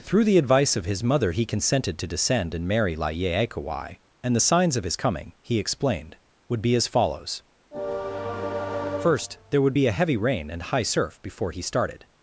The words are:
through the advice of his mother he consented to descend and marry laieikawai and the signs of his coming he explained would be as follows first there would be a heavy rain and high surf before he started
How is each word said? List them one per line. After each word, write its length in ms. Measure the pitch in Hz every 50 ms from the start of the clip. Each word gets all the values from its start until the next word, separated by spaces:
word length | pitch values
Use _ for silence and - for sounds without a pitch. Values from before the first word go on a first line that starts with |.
through 240 | - - 175 214 233
the 120 | 214 202
advice 380 | 175 139 113 131 135 143 139 -
of 100 | 110 80
his 180 | 90 101 92 120
mother 280 | 120 139 143 117 90
he 140 | 82 107 113
consented 520 | - - 104 - - 139 135 - 101 82 -
to 80 | -
descend 460 | 85 85 - - - 127 117 87 82 85
and 140 | 82 85
marry 280 | 90 104 117 110 90 80
laieikawai 1000 | 78 80 76 80 85 92 90 82 98 120 120 - - 71 76 76 71 73 73 87 _ _ _ _ _ -
and 120 | 127 120
the 60 | 113
signs 360 | - - 170 175 185 175 127
of 80 | 123 90
his 120 | 92 -
coming 380 | - - 131 95 73 - 82 - _
he 180 | _ - 120 107
explained 560 | 92 - - - - 135 104 76 76 78 - _ _ _ _ _ _ _
would 140 | 123 110
be 120 | 101 120 120
as 140 | 120 - -
follows 540 | - 127 104 82 69 - - - - - _ _ _ _ _ _ - - - - - - - - - - - - - - - - - - - - - - - - 95 95
first 380 | - 170 151 117 - - - - - -
there 120 | - 143
would 120 | 139 139
be 140 | 127 143 135
a 60 | 117
heavy 240 | 98 151 175 165 135
rain 320 | 101 104 131 135 85 76 76
and 120 | 85 85
high 200 | 85 - - 131
surf 380 | 104 - - 170 113 78 - _
before 300 | - 95 - - 110 87
he 100 | - 90
started 460 | 85 - - 127 107 - - - - _ _ _